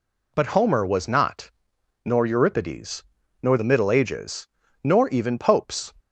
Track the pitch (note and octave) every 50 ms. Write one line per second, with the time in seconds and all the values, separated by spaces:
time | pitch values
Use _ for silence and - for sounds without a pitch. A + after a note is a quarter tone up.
0 | _ _ _ _ _ _ _ D#3 D3 - - F#3+ A#3 A#3 D3+ A2+ G2+ F2+ G2 F#2
1 | F#2 - A2+ C#3+ A#2+ - - - - - _ _ _ _ _ _ _ _ _ _
2 | _ A2 A#2+ A#2+ A#2 A#2 A2+ A#2+ C#3 G3 - A#2+ F#2 E2 C2+ A1+ - - - -
3 | _ _ _ _ _ _ _ _ - B2+ C3 A#2+ G#2+ A#2 C#3 B2 G2+ G2 A2+ C#3
4 | B2+ G2+ D2 A1+ G#1 - - - - _ _ _ _ _ _ _ - C3+ F3 A3+
5 | C4 - C3 B2 G#2+ B2 A#2+ A#2 - - G#3+ - - - - - - - _ -
6 | _ _